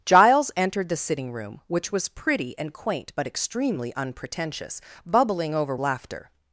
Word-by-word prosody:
Giles 245 +10 +9
entered 185 0 0
the 170 - -1
sitting 140 -5 -3
room, 110 -2 -10
which 175 0 -2
was 195 -3 -1
pretty 275 - -2
and 150 0 -7
quaint - - -5
but - - -2
extremely 225 - -2
unpretentious, 140 +4 -6 0.2
bubbling 175 - +3
over 150 -3 -1
laughter. 135 -2 -4
165 Hz, 145 wpm, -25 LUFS, 135-195 Hz, 0.2 s, Giles